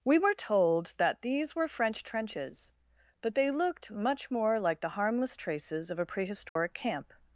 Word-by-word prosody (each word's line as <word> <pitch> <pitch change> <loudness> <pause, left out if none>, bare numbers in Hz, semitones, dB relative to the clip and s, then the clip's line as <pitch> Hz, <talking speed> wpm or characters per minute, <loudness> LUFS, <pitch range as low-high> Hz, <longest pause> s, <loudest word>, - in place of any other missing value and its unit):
We 280 +5 +7
were 410 +4 +5
told 170 - +3
that - - +3
these 280 +6 -1
were 325 -1 +2
French 225 -7 0
trenches, 220 -1 -4 0.5
but 225 -2 -2
they 275 +1 +4
looked 340 -4 -1
much 255 +7 -1
more 225 -2 +3
like 165 -5 +1
the 165 +4 -5
harmless 235 +5 +1
traces 160 +1 -3
of 175 - -5
a 175 - 0
prehistoric 185 -3 -2
camp. - - -4
220 Hz, 170 wpm, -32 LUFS, 175-270 Hz, 0.5 s, We